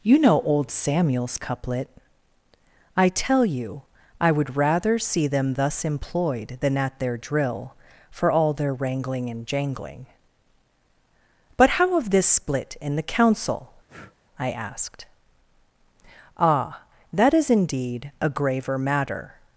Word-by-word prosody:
You 245 +6 +7
know 280 -6 +6
old 145 -3 0
Samuel's 135 -6 0
couplet. 125 +1 -6 1.1
I 185 0 +6
tell 260 +7 +2
you, 135 - -5 0.4
I 170 -1 +4
would 145 -4 -1
rather 170 +10 +2
see 170 -8 0
them 135 -2 0
thus 140 +5 -2
employed 145 -6 -4
than 140 -1 0
at 135 0 -3
their 125 -2 -3
drill, 130 0 -3 0.4
for 170 -1 0
all 155 -1 +3
their 145 -1 -2
wrangling 130 -1 -4
and 115 0 -10
jangling.' 135 -1 -5 1.5
'But 255 +2 +8
how 360 +1 +3
of 240 -11 -4
this 190 -1 +4
split 135 -4 +1
in 145 -1 -4
the 160 - -2
council?' 225 +5 +1 0.7
I - - -3
asked. - - -8 1.3
'Ah, - - +1 0.3
that 250 +7 +5
is 315 -4 +3
indeed 140 - 0
a 155 - +2
graver 135 -2 -2
matter. 140 +1 -3
145 Hz, 130 wpm, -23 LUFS, 130-175 Hz, 1.5 s, But